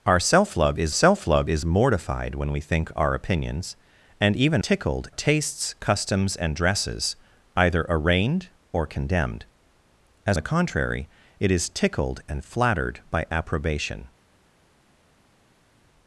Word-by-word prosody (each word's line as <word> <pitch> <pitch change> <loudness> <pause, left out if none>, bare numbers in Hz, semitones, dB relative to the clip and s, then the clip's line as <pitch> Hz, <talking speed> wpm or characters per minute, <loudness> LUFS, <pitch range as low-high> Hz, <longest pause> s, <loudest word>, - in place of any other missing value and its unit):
Our 90 -2 +5
self 180 - +4
love 75 0 +2
is 80 -1 0
self 180 - +5
love 70 +1 +3
is 80 0 -1
mortified 80 - +1
when 70 0 -4
we 70 - -3
think 80 +1 -2
our - - +1
opinions, 70 +6 -4 0.5
and 105 0 +4
even 145 +4 +3
tickled 75 - -1
tastes, 150 0 0
customs, 100 -2 0
and 80 -4 -2
dresses, 90 +5 0 0.4
either 90 -2 +4
arraigned 90 - +2 0.2
or 85 -4 -1
condemned; 70 -2 -3 0.8
as - - +2
the 80 - -3
contrary, 70 - -1 0.3
it 100 - +2
is 90 -1 +2
tickled 65 -7 -2
and 70 -2 -8
flattered - - 0
by - - -1
approbation. 75 -3 -3
85 Hz, 125 wpm, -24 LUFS, 75-105 Hz, 0.8 s, Our